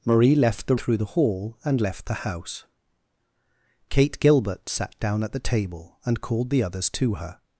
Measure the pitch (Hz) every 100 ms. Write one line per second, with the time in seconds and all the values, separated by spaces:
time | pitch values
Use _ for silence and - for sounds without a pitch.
0 | 123 117 123 147 117 - - 127 - 110
1 | 107 - 135 92 107 - 147 131 101 -
2 | - 110 107 87 87 - _ _ _ _
3 | _ _ _ _ _ _ _ _ _ 139
4 | 139 - 143 147 98 92 - - - _
5 | 107 104 110 131 - 117 95 85 82 _
6 | - 117 - 117 123 135 92 92 - -
7 | 127 95 85 - _